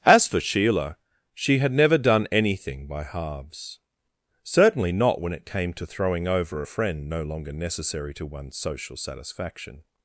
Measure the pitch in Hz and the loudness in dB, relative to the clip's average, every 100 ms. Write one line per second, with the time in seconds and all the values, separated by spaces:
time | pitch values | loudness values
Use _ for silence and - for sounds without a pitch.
0 | - 226 - 87 - 101 107 92 71 - | 8 8 6 -2 0 2 4 2 -2 -10
1 | _ _ _ - - 135 139 131 151 160 | _ _ _ -6 2 2 4 4 4 6
2 | 123 110 104 107 107 95 - 67 69 71 | 4 4 4 2 2 -2 -6 -10 -8 -8
3 | 76 90 78 71 71 - - - _ _ | -6 -6 -6 -8 -12 -16 -16 -18 _ _
4 | _ _ _ _ - - 214 160 90 90 | _ _ _ _ -2 4 4 4 0 2
5 | 120 - 87 85 - 101 87 - - - | 2 2 -4 -6 -6 -4 -4 -6 -12 -2
6 | 95 87 87 92 82 76 73 - 107 78 | 0 0 0 0 -2 -6 -6 -2 -2 -2
7 | 73 82 78 78 73 76 85 - 78 78 | -4 -6 -4 -8 -8 -6 -6 -6 -6 -6
8 | 73 73 76 71 69 - - 69 - 65 | -8 -8 -10 -10 -12 -8 -6 -6 -10 -12
9 | - 65 - - 87 - - 73 _ _ | -12 -12 -14 -10 -10 -10 -16 -16 _ _